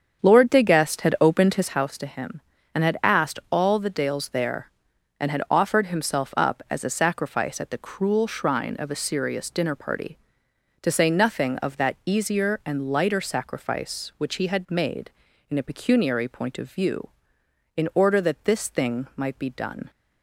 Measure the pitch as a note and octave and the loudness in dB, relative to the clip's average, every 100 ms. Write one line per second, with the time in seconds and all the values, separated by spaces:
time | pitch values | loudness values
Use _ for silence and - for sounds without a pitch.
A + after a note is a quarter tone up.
0 | _ _ F#3+ A#3 B3+ C#4 G#3+ D#3+ D#3+ - | _ _ 8 8 10 6 8 4 4 0
1 | E3 - D#3+ E3 F#3+ F#3+ F3+ C#3+ C#3 - | 0 4 4 6 2 2 -2 -2 -4 -6
2 | C#3 - B2+ E3 _ _ _ - D#3+ - | -10 -8 -10 -12 _ _ _ 0 0 2
3 | G#3 F#3+ D#3 - _ F3 F#3+ G#3+ G3+ F#3 | 4 4 2 -6 _ 2 2 2 0 -2
4 | C#3 C#3+ - B2+ A#2+ A#2+ - _ _ _ | -2 -2 -4 -4 -2 -4 -12 _ _ _
5 | _ _ - C#3+ - D#3 G3+ G#3+ F#3+ E3+ | _ _ -4 -2 2 2 4 0 0 -4
6 | - C#3 C3+ - C#3 - - C#3+ C3 - | -2 -2 -2 0 0 -2 -8 -6 -4 0
7 | E3 - D3 A#2+ F#2 - - B2+ - - | 0 0 -4 -4 -4 -6 -10 -10 -12 -4
8 | G3 G#3+ A3 - D#3 B2+ A#2 - C#3+ D3 | 0 0 -2 -2 -2 -2 -4 -8 -8 -6
9 | - D3 C3 A#2+ - - E3+ C#3+ - - | -4 -4 -4 -6 -6 -4 -2 -4 -6 -6
10 | - - _ _ _ _ _ _ F3 D#3+ | -6 -14 _ _ _ _ _ _ -2 2
11 | E3 E3+ A3 - C3 C3 C#3 C3+ C3 - | 2 4 2 2 -4 -2 -6 -2 -2 -2
12 | - G#3 G3+ G3+ G3+ G#3+ - C#3+ C3+ C#3 | -4 -2 -2 -2 -2 -4 -6 -6 -2 0
13 | F#3+ G3+ - C3 - B2+ - A#2+ - - | 0 -2 -4 -6 -6 -10 -6 -6 -6 -10
14 | - _ D3 - F3+ G3 F#3 E3+ C#3+ - | -12 _ -6 -2 -2 -2 -4 -4 -2 -6
15 | - _ _ _ _ C#3+ - - - B3 | -12 _ _ _ _ -6 -4 -6 2 2
16 | D3 A#2+ B2 - B2 - B2+ - F#2+ - | 2 0 -4 -6 -8 -6 -10 -4 -2 -2
17 | - _ _ _ _ _ _ - D#3+ - | -10 _ _ _ _ _ _ -4 -2 2
18 | G3 G3+ E3+ D3 - A3 - - B2+ A#2+ | 4 4 0 -2 0 0 -2 -2 -2 -2
19 | C3 - C3+ - C3 - A2 - - _ | -6 -6 -6 -6 -10 -6 -8 -8 -14 _
20 | _ _ | _ _